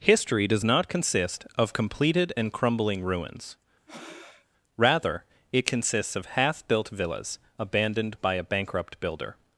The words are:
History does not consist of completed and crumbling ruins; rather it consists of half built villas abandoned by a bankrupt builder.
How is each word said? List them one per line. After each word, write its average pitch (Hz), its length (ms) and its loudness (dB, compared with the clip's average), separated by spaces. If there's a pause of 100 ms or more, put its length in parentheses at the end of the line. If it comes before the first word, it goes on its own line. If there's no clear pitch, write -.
History 120 440 4
does 107 180 2
not 127 240 4
consist 117 580 -2 (120)
of 113 160 0
completed 160 640 0
and 110 160 -2
crumbling 107 500 0
ruins; - 540 -4 (1160)
rather 117 480 4 (260)
it 127 160 2
consists 113 520 -2
of 95 80 -6
half 139 420 -2
built 110 220 0
villas 87 500 -6 (200)
abandoned 107 600 0
by 95 140 0
a 90 80 -2
bankrupt 95 580 -4
builder. 80 360 -6 (220)